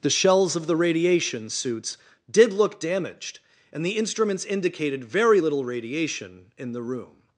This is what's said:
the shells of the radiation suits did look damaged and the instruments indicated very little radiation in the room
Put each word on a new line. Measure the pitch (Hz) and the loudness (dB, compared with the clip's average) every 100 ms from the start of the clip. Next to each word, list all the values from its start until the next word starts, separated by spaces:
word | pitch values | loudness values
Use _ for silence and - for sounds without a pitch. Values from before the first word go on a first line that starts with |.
the | 143 | 0
shells | - 190 190 185 | 2 4 4 4
of | 170 156 | 0 -2
the | |
radiation | 165 175 165 175 175 - 120 110 | 0 2 2 2 2 0 -8 -8
suits | - 131 113 - - _ _ - | -6 -6 -6 -8 -14 _ _ 0
did | 185 233 | 6 6
look | 190 202 - | 6 0 0
damaged | 160 190 135 85 - - _ _ _ | -4 -4 -6 -10 -16 -16 _ _ _
and | 156 | -6
the | 170 214 | -2 -2
instruments | 214 - 214 190 | -4 0 0 -2
indicated | - 202 180 - 151 135 | -4 -2 -2 -2 -4 -4
very | 117 180 233 208 | -4 2 4 4
little | 156 143 | 4 0
radiation | 123 123 113 147 160 - 95 92 95 - | -2 -6 -6 -4 -4 -6 -12 -18 -20 -14
in | 127 | -10
the | 120 | -8
room | 117 127 90 _ _ | -6 -8 -10 _ _